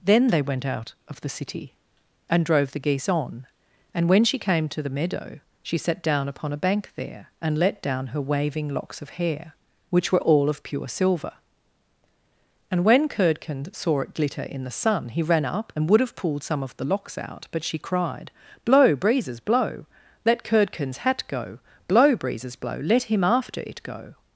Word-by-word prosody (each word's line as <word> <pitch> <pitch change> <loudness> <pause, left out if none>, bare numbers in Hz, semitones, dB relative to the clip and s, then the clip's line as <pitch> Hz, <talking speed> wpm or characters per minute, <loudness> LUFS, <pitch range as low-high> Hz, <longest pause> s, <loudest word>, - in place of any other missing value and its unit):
Then 220 +7 +6
they 165 -11 +4
went 135 -2 -3
out 120 -4 -5
of - - -13
the - - -5
city, - - -8 0.5
and 170 0 +3
drove 145 -4 +3
the 150 - -5
geese 140 -1 -1
on. 145 -8 -2 0.5
And 170 -1 +1
when 195 +4 +7
she 240 +3 +2
came 170 -7 +1
to 155 - -5
the 145 - -4
meadow, 150 +3 -5 0.2
she 165 - -2
sat 170 +1 -2
down 145 -4 +1
upon 140 +2 -6
a 145 0 -6
bank 195 +2 0
there, - - -9
and 155 -2 0
let 195 +4 +1
down 130 -1 -2
her 145 +3 -4
waving 145 +1 -2
locks 140 - -6
of 145 - -12
hair, 165 -2 -4 0.3
which 175 -1 +2
were 180 - +3
all 150 -2 +5
of 150 -1 -4
pure 140 - -6
silver; 185 +6 0 1.4
and 180 0 +1
when 255 +8 +7
Curdken 160 - -1
saw 155 -5 0
it 135 - -6
glitter 150 -3 -2
in 135 -1 -7
the 130 - -7
sun, 210 - 0
he 145 +9 -2
ran 160 -2 +2
up, 210 - -4
and 155 0 0
would 215 +5 +7
have 255 -1 -1
pulled 150 -5 -3
some 145 -1 -3
of 130 - -9
the - - -5
locks 195 +7 -2
out, - - -9
but 165 -2 -4
she 160 - -2
cried: 180 +3 -3 0.3
'Blow, 265 - +7
breezes, 205 - 0
blow! 240 - 0 0.4
Let 230 +1 +4
Curdken's 190 - 0
hat 260 0 +2
go! - - -6 0.3
Blow, 250 +8 +7
breezes, 125 - -6
blow! - - -6
Let 230 - +3
him 215 -5 +1
after 245 +7 +1
it - - -11
go! - - -11
160 Hz, 195 wpm, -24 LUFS, 145-200 Hz, 1.4 s, when